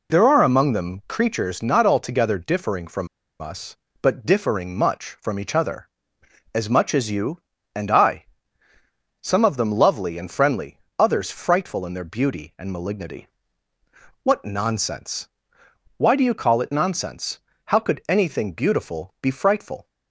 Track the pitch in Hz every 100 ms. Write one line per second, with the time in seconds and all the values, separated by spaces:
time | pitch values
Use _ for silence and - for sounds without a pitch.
0 | _ 165 233 285 147 127 143 107 87 92
1 | - - 233 - 92 92 117 185 220 135
2 | - 123 113 98 - 180 - 95 85 -
3 | 87 _ _ _ 78 90 - - _ _
4 | 139 127 110 202 143 104 90 90 156 -
5 | - - - 101 101 156 131 65 _ _
6 | _ _ _ _ _ 117 107 127 208 143
7 | 110 101 110 170 _ _ _ 104 101 123
8 | 175 - _ _ _ _ _ _ _ _
9 | _ _ - 190 226 131 110 104 165 139
10 | 90 85 90 - 143 110 69 _ _ -
11 | 214 127 95 - - 180 185 101 90 90
12 | 85 107 139 95 78 - 95 90 92 104
13 | 82 65 - _ _ _ _ _ _ _
14 | - _ 254 269 - 98 110 113 - 76
15 | - - - _ _ _ _ _ _ _
16 | 151 269 254 - 123 117 127 143 185 175
17 | 85 65 - - _ _ - 214 - 143
18 | - 190 175 - 104 85 160 160 - 80
19 | 85 _ 131 131 196 214 - - _ _
20 | _